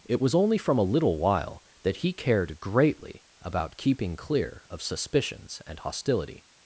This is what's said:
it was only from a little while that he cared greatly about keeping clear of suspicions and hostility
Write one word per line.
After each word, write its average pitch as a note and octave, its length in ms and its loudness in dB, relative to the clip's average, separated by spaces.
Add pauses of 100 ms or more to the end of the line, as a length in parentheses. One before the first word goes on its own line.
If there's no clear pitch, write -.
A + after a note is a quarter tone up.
it A#2+ 160 0
was C3 140 2
only G#3 220 4
from C#3+ 200 2
a G#2+ 60 4
little G#2 340 2
while E2+ 460 0 (200)
that F#2 140 0
he F3+ 160 -2
cared G2+ 460 0
greatly - 640 0 (180)
about F2 360 -4
keeping A2+ 380 -2
clear E2+ 540 -4
of - 120 -12
suspicions - 840 -4
and E2+ 140 -14
hostility G2+ 680 -4 (200)